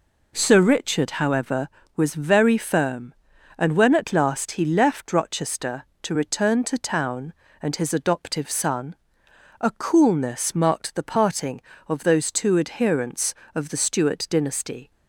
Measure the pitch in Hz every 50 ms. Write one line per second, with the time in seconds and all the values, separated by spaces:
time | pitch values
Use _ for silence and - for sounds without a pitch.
0 | _ _ _ _ _ _ _ - - - 226 190 180 208 285 - - - - -
1 | 135 - - - 151 143 139 135 123 - 135 131 135 - _ _ _ _ _ -
2 | 160 147 - 156 147 151 202 208 220 233 226 214 - - - 170 143 131 127 120
3 | 120 131 _ _ _ _ _ _ _ _ - - 170 160 156 185 220 240 302 320
4 | 233 - - 170 143 135 135 - - - - - 165 151 160 190 233 285 - -
5 | - - - 165 160 - - - 156 - - - - 127 123 135 - _ _ _
6 | - - 170 156 147 _ - - 208 214 226 240 240 - 269 247 - - - 170
7 | 139 127 123 127 135 156 - _ _ _ _ _ - 151 147 - 165 151 - 156
8 | _ 185 175 - - - - 160 143 - - - - 160 131 123 127 147 180 _
9 | _ _ _ _ _ _ _ _ _ _ _ _ - 226 _ _ - - - 339
10 | 302 240 180 147 131 123 120 - - - - 165 165 165 160 - - - _ -
11 | - - - 226 220 196 - - - 135 127 131 _ - - - _ - 160 147
12 | - 180 160 156 151 - _ - - 208 185 170 160 - - - 240 214 170 135
13 | 123 120 - - - - - - - - _ 160 147 151 - 143 - - - 190
14 | 156 147 - _ - _ 175 160 147 139 - - - - 143 127 131 _ _ _
15 | _